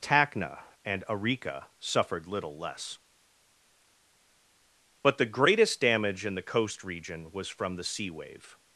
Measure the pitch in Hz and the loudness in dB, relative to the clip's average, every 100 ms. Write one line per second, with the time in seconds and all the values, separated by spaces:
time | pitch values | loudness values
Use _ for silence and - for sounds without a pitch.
0 | - 147 143 110 80 71 - _ - 98 | 6 6 6 2 -4 -6 -18 _ -6 -6
1 | - 107 107 131 - 69 - _ - 123 | -4 -2 0 0 -4 -8 -12 _ 0 0
2 | - 87 82 101 85 73 80 - - - | 2 -2 -4 -6 -6 -8 -10 -8 -12 -12
3 | _ _ _ _ _ _ _ _ _ _ | _ _ _ _ _ _ _ _ _ _
4 | _ _ _ _ _ _ _ _ _ _ | _ _ _ _ _ _ _ _ _ _
5 | 143 - 120 110 147 220 214 - 123 113 | 2 4 -2 4 4 6 4 4 4 4
6 | 104 95 104 92 - 120 107 - 98 85 | 2 -2 -4 -6 0 0 0 -6 -8 -10
7 | 82 82 80 98 92 - 95 90 85 - | -8 -12 -10 -10 -10 -4 -4 -4 -6 -6
8 | 98 78 71 - - - _ | -8 -8 -14 -16 -20 -20 _